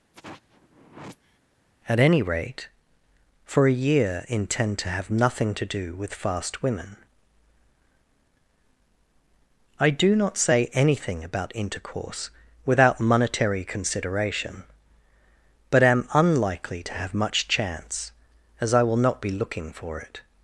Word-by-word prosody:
At 115 0 +1
any 150 +3 +6
rate 85 -4 -6 0.8
for 140 -1 +3
a 130 -1 +2
year 130 - +1
intend 105 -1 -2
to 95 - -3
have 95 +3 -5
nothing 115 -1 +1
to - - -4
do 95 -4 -7
with 100 +1 -9
fast 90 +5 -5
women 100 -6 -4 2.8
I 150 - +6
do 185 +8 +4
not 205 -3 0
say 120 0 +3
anything 130 - +1
about 90 +1 -6
intercourse 105 -4 -8 0.3
without 130 -2 +5
monetary 115 -4 +2
consideration, 95 +1 -4 1.1
but 130 - +6
am 125 -1 +5
unlikely 105 - +1
to - - -9
have 95 +3 -7
much 105 0 0
chance 60 -1 -3 0.5
as 120 0 -1
I 120 - +7
will 115 -1 +1
not 125 0 +1
be 100 - -3
looking 95 -5 -6
for - - -10
it. - - -14
110 Hz, 115 wpm, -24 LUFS, 95-125 Hz, 2.8 s, I